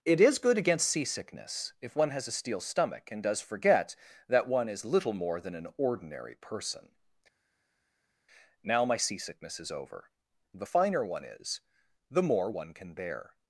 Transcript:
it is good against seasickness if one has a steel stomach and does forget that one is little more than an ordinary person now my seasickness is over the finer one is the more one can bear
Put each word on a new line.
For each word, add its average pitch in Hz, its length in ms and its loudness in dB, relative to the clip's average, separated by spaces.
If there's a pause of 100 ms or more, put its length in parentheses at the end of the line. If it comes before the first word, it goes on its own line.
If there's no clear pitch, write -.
it 165 160 4
is 254 200 10
good 240 180 4
against 175 300 2
seasickness - 960 -6
if 123 120 -12
one 151 160 2
has 135 160 -6
a 117 60 -8
steel 101 300 -4
stomach - 500 -2
and 107 100 -8
does 104 200 0
forget 110 540 2 (340)
that 123 180 4
one 123 220 0
is 101 160 -8
little 117 260 2
more 87 300 -2
than 92 120 -8
an 82 220 -10
ordinary 80 600 -4
person - 600 -10 (1700)
now 120 220 2
my 123 140 2
seasickness - 640 -8
is 80 120 -10
over - 380 -10 (440)
the 98 120 -8
finer 175 420 0
one 85 180 -6
is - 380 -12 (480)
the 170 140 2
more 110 280 2
one 82 240 -8
can 90 200 -14
bear 80 420 -8 (140)